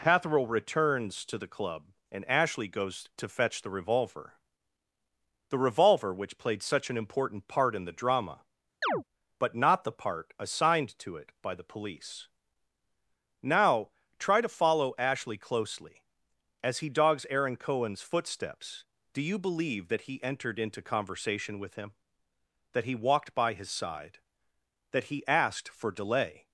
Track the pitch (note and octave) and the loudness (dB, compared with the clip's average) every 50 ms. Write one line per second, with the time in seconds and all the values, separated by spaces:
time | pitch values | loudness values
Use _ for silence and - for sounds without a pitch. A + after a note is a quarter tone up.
0 | - D#3+ F3 F3+ - E3 D3+ C#3 B2+ A2+ A#2 A2 - - - D#3+ D#3 D3+ C#3 B2+ | 6 6 6 6 4 4 2 4 4 4 0 0 0 0 0 2 2 2 2 0
1 | A2+ G2 - - - - - G#2+ G#2 F2+ - - G#2 F2+ E2 D#2 D2+ F2 _ _ | -2 -6 -6 -10 -10 -8 -8 -8 -8 -10 -6 -6 -4 -4 -4 -8 -12 -16 _ _
2 | _ _ - G2 G2 - B2+ D3 E3 D#3 - - A2 F#2+ - G#2+ G2 F#2+ F#2 - | _ _ -10 -10 -4 0 2 2 2 2 0 -6 -8 -6 -4 -4 -4 -4 -6 -10
3 | - - _ - - G2+ - - A#2+ A2 - - - G#2 F#2+ F#2+ F2 G2 A2+ B2+ | -14 -16 _ -10 -10 -8 0 0 0 0 0 -6 -8 -6 -6 -6 0 2 2 2
4 | B2 A2+ - D2+ - - _ _ _ _ _ _ _ _ _ _ _ _ _ _ | 2 -2 -6 -16 -16 -16 _ _ _ _ _ _ _ _ _ _ _ _ _ _
5 | _ _ _ _ _ _ _ _ _ _ C#3+ B2+ C3 C3 G#2+ D#3 F3 G#3 G3 D#3 | _ _ _ _ _ _ _ _ _ _ 0 2 2 2 6 8 8 8 8 6
6 | - G2 F#2 F#2 G2 - - _ - B2 G#2+ G2 - - D3 C#3 - - B2+ A#2 | 2 -4 -4 -4 -6 -8 -8 _ -2 -2 -2 -2 0 0 0 0 0 -2 -4 -4
7 | A2 - - C#3 C3+ B2 G#2 G2+ - - - D3 C3+ B2 G#2 G2 F2+ F2 E2 - | -4 -2 -2 -2 -2 -2 -4 -10 -12 -4 0 2 2 2 2 -2 -6 -6 -8 -2
8 | A#2+ B2 C3 B2+ G#2+ E2+ C#2+ - _ _ _ _ _ _ _ _ - - - G4 | 2 2 2 2 0 -4 -10 -14 _ _ _ _ _ _ _ _ -2 0 0 -2
9 | - _ _ _ _ _ _ _ B2+ A#2+ - A#2 C3 D#3 F#3 F3+ - A2+ - - | -4 _ _ _ _ _ _ _ -2 -2 2 4 6 6 6 4 2 -8 -8 -4
10 | - G2+ F2 E2 E2 _ - - G#2 - - - D#3+ D#3+ E3+ D#3+ C#3+ - - _ | -4 -4 -4 -4 -8 _ -12 -10 -8 -8 -2 2 4 4 4 4 0 -4 -8 _
11 | - - F2 D#2 C#2+ - _ _ - G2 F#2 E2+ - - - A2+ G#2 G#2 F2 D2 | -12 -10 -10 -10 -12 -16 _ _ -8 -8 -8 -8 -12 -12 -10 -8 -8 -8 -10 -10
12 | - - - - - _ _ _ _ _ _ _ _ _ _ _ _ _ _ _ | -14 -14 -14 -14 -16 _ _ _ _ _ _ _ _ _ _ _ _ _ _ _
13 | _ _ _ _ _ _ _ _ - B2+ D#3 G3 G#3+ F3+ C3 A2 G2+ _ _ _ | _ _ _ _ _ _ _ _ -2 2 4 6 6 6 6 4 0 _ _ _
14 | _ _ _ _ - - G3 A3+ A#3 G#3+ - - E3+ D#3+ D#3+ D#3 C#3 C3 - - | _ _ _ _ 2 4 4 4 4 0 0 2 4 4 6 4 2 0 0 0
15 | B2 C3 C3+ - - B2 G#2+ G2 - - B2+ A#2 A2 G#2 - - D#2+ D#2+ - _ | 0 0 0 -2 -4 -8 -8 -10 -6 -2 0 0 0 -2 -6 -12 -14 -20 -20 _
16 | _ _ _ _ _ _ _ _ _ _ _ _ - B2+ A#2+ - D#3+ D3+ A#2+ D#3 | _ _ _ _ _ _ _ _ _ _ _ _ -4 -4 -4 -2 -6 -2 2 4
17 | D3+ D#3 D#3 C3+ - - C3+ C#3 C#3 C3 B2 - - - C#3 B2+ A#2+ G#2+ G2 - | 4 4 4 2 -2 -4 -2 -2 0 -2 -4 -4 -2 -2 0 0 0 -2 -4 -8
18 | - - - E3+ E3 - - - - D2+ - _ - - - - - _ _ _ | -6 -2 -2 -2 -2 -2 -8 -8 -8 -8 -8 _ -14 -14 -14 -16 -18 _ _ _
19 | _ _ _ C3+ C#3+ E3 G3+ G#3+ F3+ F#3+ F3 D#3+ E3+ D#3 A#2+ G2+ F2 - A#2 A2 | _ _ _ -4 -2 -2 -2 -2 -2 -2 -2 0 -2 -2 -2 -4 -2 -2 -4 -4
20 | - - C3+ - - B2+ C#3 - - A#2+ G#2+ A#2 A2 G#2+ - A2 F#2 - A#2+ A2 | -2 -8 -10 -6 -4 -4 -4 -2 -4 -4 -2 -2 -4 -4 -4 -10 -6 -2 -2 -2
21 | G2+ F#2 F#2 - - A2+ G#2 G2+ - - G#2 G2 G2+ F#2+ - A2+ G#2 G#2 G#2 _ | -2 -2 -8 -4 -2 -4 -2 -2 -4 -8 -8 -8 -8 -10 -10 -12 -12 -12 _ _
22 | _ _ _ _ _ _ _ _ _ _ _ _ _ _ _ B2+ - B2+ C3 A2 | _ _ _ _ _ _ _ _ _ _ _ _ _ _ _ -2 -2 -2 -4 0
23 | A2 B2+ C#3+ D3 - - _ B2+ A#2 A#2 G#2+ F#2 G2 F2+ - - G#2 F2 D#2+ D2+ | 4 4 4 4 2 -2 _ 0 0 0 0 -4 -10 -10 -6 -6 -6 -6 -6 -8
24 | D2 D#2 - - _ _ _ _ _ _ _ _ _ _ _ _ _ _ - C3+ | -12 -16 -20 -20 _ _ _ _ _ _ _ _ _ _ _ _ _ _ -4 -4
25 | - - D3 C#3 - - C#3+ E3 C#3+ A2 - - - - - - - A2 F2+ G#2+ | -2 -2 -8 -6 0 2 2 4 4 2 -2 -6 -12 -12 -12 -6 -6 -6 -4 -4
26 | G2+ G2+ A#2 C3+ A#2 E2 D#2 - _ _ | -4 0 0 0 0 -2 -6 -18 _ _